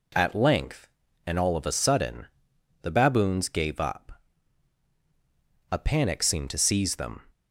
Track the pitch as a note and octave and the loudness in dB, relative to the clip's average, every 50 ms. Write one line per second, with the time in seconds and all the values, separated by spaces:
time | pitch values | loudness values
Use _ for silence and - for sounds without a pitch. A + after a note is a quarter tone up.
0 | _ _ - F2 F2+ - - G#2 A#2+ D3+ C#3 E2 C2+ C2 - - - _ _ _ | _ _ 0 0 0 0 0 2 2 4 4 2 -2 -6 -14 -20 -20 _ _ _
1 | _ _ _ _ _ F2 E2+ F2+ F2+ F#2 E2+ D#2+ C#2 - - - - C3+ C#3 A#2 | _ _ _ _ _ -4 0 0 2 2 0 0 -2 -2 -2 0 0 2 2 0
2 | D#2+ A#1+ A#1 A#1 - - _ _ _ _ _ _ _ _ _ _ - E2+ E2 A#2 | 0 -4 -6 -12 -18 -18 _ _ _ _ _ _ _ _ _ _ -8 -2 2 4
3 | B2+ D3 B2+ A2+ G2+ F#2+ F#2 F#2 F2+ - - E2+ D#2 D2+ D2 - D#2+ D2 - - | 4 4 4 4 2 2 0 -2 -2 -2 -2 -2 -2 -2 -2 -2 -4 -4 -4 -8
4 | _ - - _ _ _ _ _ _ _ _ _ _ _ _ _ _ _ _ _ | _ -20 -20 _ _ _ _ _ _ _ _ _ _ _ _ _ _ _ _ _
5 | _ _ _ _ _ _ _ _ _ _ _ _ _ _ F#2 - - - - D#3 | _ _ _ _ _ _ _ _ _ _ _ _ _ _ -6 -2 0 0 2 2
6 | C#3+ G2 D#2 - - - - D#2+ C#2+ C2 - - - - G#2 G2+ G2 E2+ - - | 2 2 0 0 0 0 0 -2 -4 -4 -2 0 0 2 2 2 0 -2 -2 -6
7 | C2+ A#1 A1 A1+ - - _ _ _ _ | -8 -10 -10 -14 -18 -20 _ _ _ _